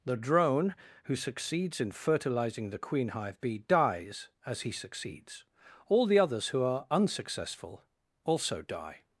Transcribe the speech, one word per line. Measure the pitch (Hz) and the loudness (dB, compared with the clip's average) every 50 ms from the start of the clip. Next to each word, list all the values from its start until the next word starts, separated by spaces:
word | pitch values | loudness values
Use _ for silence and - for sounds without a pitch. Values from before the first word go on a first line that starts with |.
| _ | _
The | 131 127 | -4 -4
drone | 110 113 127 156 175 175 147 131 143 175 196 180 - - - - - _ | -2 0 4 6 6 6 6 4 4 2 0 -2 -6 -20 -20 -20 -16 _
who | - 135 | -4 -4
succeeds | 123 - 139 120 - - - 160 170 185 175 - - | -2 -2 -6 -6 -6 -6 -4 -2 -2 -2 -2 -2 -2
in | 131 101 | -4 -4
fertilizing | - - - 160 160 147 - 143 123 120 120 117 - - 110 101 | -4 -2 2 2 2 2 2 0 0 0 0 -2 -2 -4 -6 -6
the | 98 - | -6 -8
queen | - - 160 139 123 113 | -6 -2 0 0 0 0
hive | - 113 104 101 98 _ | -2 -4 -6 -8 -8 _
bee | - 123 110 107 | -4 -4 -4 -4
dies | - - 180 170 151 123 92 87 87 101 104 - - - _ _ _ | 0 2 4 6 6 4 2 -2 -8 -10 -12 -12 -14 -16 _ _ _
as | 135 120 - | -8 -8 -6
he | - 120 | -6 -6
succeeds; | 98 - - - - - - - 76 - _ - - - - _ _ _ - - - - - | -6 -6 -10 -10 -12 -10 -10 -10 -12 -12 _ -18 -20 -20 -20 _ _ _ -20 -20 -20 -20 0
all | _ 196 233 254 | _ 4 4 6
the | 202 202 | 6 6
others | 202 190 151 120 107 - | 6 6 6 2 -2 -2
who | - - 131 127 | -2 0 0 2
are | 127 127 131 - _ | 2 0 -2 -2 _
unsuccessful, | 151 185 208 - - - 117 - - - 85 - - - - 85 82 - _ _ _ _ _ _ _ _ _ | 2 4 4 2 2 -4 -6 -8 -8 -6 -6 -8 -8 -12 -14 -14 -16 -18 _ _ _ _ _ _ _ _ _
also | 160 165 156 - - - 80 78 | 0 0 0 0 -4 -4 -6 -6
die. | - 92 82 78 80 - - _ _ _ _ | -8 -8 -8 -8 -12 -14 -16 _ _ _ _